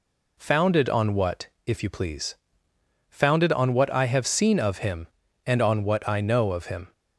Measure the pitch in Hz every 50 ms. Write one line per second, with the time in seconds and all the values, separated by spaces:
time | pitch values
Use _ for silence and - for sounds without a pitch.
0 | _ _ _ _ _ _ _ _ - - 147 151 175 190 175 160 131 - - 117
1 | 110 107 101 98 95 87 - _ - - _ _ _ - 113 - - 98 - -
2 | 98 85 76 69 - - - _ _ _ _ _ _ _ _ _ _ _ _ _
3 | _ _ _ - 143 143 151 165 170 165 - - 127 127 123 123 139 - - 131
4 | 131 123 123 135 120 - - - 208 220 214 175 113 104 95 - - 104 90 82
5 | 82 _ _ _ _ _ _ _ _ 127 127 120 117 104 110 107 101 101 104 107
6 | - - 104 104 104 104 117 123 110 101 90 87 - - 95 90 90 - _ _
7 | _ _ _